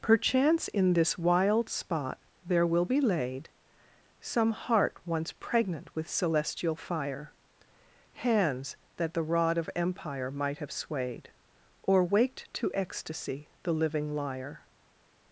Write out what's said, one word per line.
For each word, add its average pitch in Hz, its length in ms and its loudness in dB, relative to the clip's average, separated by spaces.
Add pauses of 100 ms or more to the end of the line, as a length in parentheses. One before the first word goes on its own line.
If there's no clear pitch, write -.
"Perchance 262 640 4
in 185 260 4
this 165 220 2
wild 185 540 2
spot - 500 -4 (240)
there 175 220 2
will 170 200 2
be 254 140 2
laid 156 500 0 (720)
Some 226 320 0
heart 208 540 0
once 165 260 -2
pregnant 190 640 -2
with 156 140 -4
celestial 160 680 -2
fire; 147 600 -6 (760)
Hands 175 640 0 (180)
that 160 180 -2
the 165 100 0
rod 165 340 2
of 165 180 -2
empire 156 560 -2
might 143 280 -2
have 143 140 -8
swayed, 127 600 -6 (520)
Or 190 220 4
waked 208 500 0
to - 200 -2
ecstasy 156 720 -6 (140)
the 170 100 0
living 151 420 0
lyre." 143 520 -6 (640)